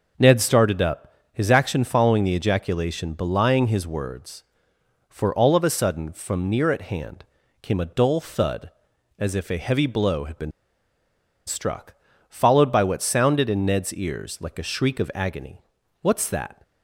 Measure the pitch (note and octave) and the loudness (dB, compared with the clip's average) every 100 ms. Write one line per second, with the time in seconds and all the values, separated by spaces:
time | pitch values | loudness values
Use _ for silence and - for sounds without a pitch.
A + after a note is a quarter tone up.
0 | _ _ B2+ A#2+ - B2 G#2+ G2 F2 D2 | _ _ 6 6 4 4 4 2 0 -2
1 | - _ _ - G2+ B2+ C#3 C#3 A#2+ B2 | -12 _ _ -6 4 4 4 -2 0 2
2 | A#2 A2 F#2+ F2+ G#2 G2 - E2+ E2 - | 4 4 2 0 0 0 -2 -4 -4 -6
3 | E2+ D#2+ F2 F#2+ A#2 C3 B2 G#2+ E2+ D#2+ | -8 -6 -2 0 2 2 2 0 -2 -8
4 | C2 B1+ - - _ _ _ _ _ _ | -8 -10 -16 -20 _ _ _ _ _ _
5 | _ - G#2 - B2 E3+ E3 - G#2 D#2+ | _ -2 -2 4 4 4 2 0 -2 -2
6 | D#2 - - F#2 F#2 A#2 D#3+ C3 F#2 F2+ | -8 -10 -6 -4 0 0 0 -2 -6 -8
7 | B1 - - _ _ _ - G2 E2 - | -8 -16 -20 _ _ _ -4 -2 -2 0
8 | B2 D#3+ - - E2 A#1+ E2+ _ _ _ | 2 0 -4 -2 -2 -2 -12 _ _ _
9 | _ _ G#2 F#2+ - E2+ - C3 C#3+ A2 | _ _ -4 -4 -4 -6 -2 -2 0 0
10 | G#2 D#2 D2 D#2+ D#2 - _ _ _ _ | 0 -2 -6 -8 -10 -10 _ _ _ _
11 | _ _ _ _ - - G2+ - - _ | _ _ _ _ -12 -6 -6 -8 -14 _
12 | _ _ _ - A#2+ C#3 C#3+ B2 G2 F2 | _ _ _ 2 4 6 4 2 0 -2
13 | - B2 C3 D3 A#2+ G2+ G2 G2 F#2 - | -2 2 2 2 0 0 0 0 -4 -6
14 | F2+ A#1+ G1+ - E2+ - E2 - C3+ C3+ | -6 -6 -10 -12 -10 -10 -8 -2 -2 0
15 | F2+ - F#2+ C#2+ C2 - _ _ _ _ | -6 -4 -6 -6 -14 -18 _ _ _ _
16 | F3+ A3 - D2+ A#1+ - _ _ | -2 -2 -2 -6 -6 -14 _ _